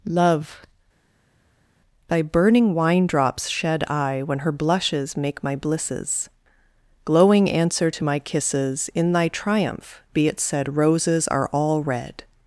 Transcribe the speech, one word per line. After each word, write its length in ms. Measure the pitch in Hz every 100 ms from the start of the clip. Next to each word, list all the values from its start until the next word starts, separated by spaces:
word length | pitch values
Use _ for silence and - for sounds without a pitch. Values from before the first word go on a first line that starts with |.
Love, 600 | 202 170 175 160 156 - - _ _ _ _ _ _ _ _ _ _ _ _ _ _
thy 120 | 170
burning 540 | 156 170 196 233 226
wine 320 | 165 160 180 180
drops 420 | 151 131 - -
shed 340 | - 165 160 -
I 340 | 147 139 135
When 160 | 139 139
her 120 | 156
blushes 640 | 147 156 185 - 151 135
make 280 | - 143 -
my 120 | 147
blisses. 760 | 139 151 160 - - - - - _ _ _ _ _ _ _
Glowing 440 | - 156 196 208 196
answer 420 | 160 170 - 165
to 160 | -
my 160 | 151 147
kisses, 680 | - 156 - 139 135 135 - 165
In 160 | 170
thy 160 | 175 165
triumph 720 | - 208 214 160 - - - _
be 140 | 160 151
it 120 | -
said 380 | - 143 139 147
roses 500 | 151 160 - 165 -
are 220 | 135 131
all 340 | 143 151 156
red. 400 | 147 123 139 - - _